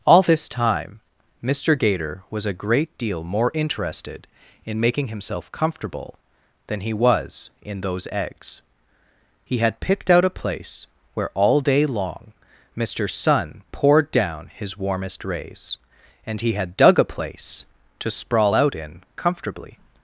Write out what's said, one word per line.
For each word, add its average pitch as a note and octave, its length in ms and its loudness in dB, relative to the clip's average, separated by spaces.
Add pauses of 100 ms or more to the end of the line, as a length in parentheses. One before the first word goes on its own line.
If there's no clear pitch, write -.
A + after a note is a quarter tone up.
"All F3 200 8
this D#3+ 260 4
time G#2+ 500 -2 (440)
Mister C#3 320 2
'Gator F#2 560 0
was G#2+ 160 -2
a F#2+ 100 -2
great A#2 400 0
deal F#2+ 260 -2
more G#2 300 0
interested G2+ 720 -4 (380)
in A2 140 -4
making B2 300 0
himself G2+ 420 -6
comfortable - 680 -6 (460)
than G#2 160 -4
he A2 100 -4
was G#2+ 600 2 (100)
in G2+ 200 -8
those F#2 300 -4
eggs. - 520 -4 (800)
He B2 140 -2
had A2 200 2
picked - 300 0
out F3+ 160 6
a F#3 60 0
place - 560 -4 (260)
where G2+ 220 -2
all A2+ 260 4
day C#3 240 2
long G#2+ 480 -6 (420)
Mister A2 320 -2
Sun G2+ 540 2 (100)
poured D3 380 4
down E2 400 -2
his - 260 -8
warmest F#2+ 480 -4
rays, - 540 -4 (480)
and G#2+ 160 -4
he A2+ 120 2
had F#2+ 240 -4
dug E3+ 200 4
a B2+ 80 0
place - 600 -8 (340)
to - 100 -6
sprawl G#2+ 460 2
out C3+ 220 2
in D#2+ 280 -12 (140)
comfortably. - 640 -6 (240)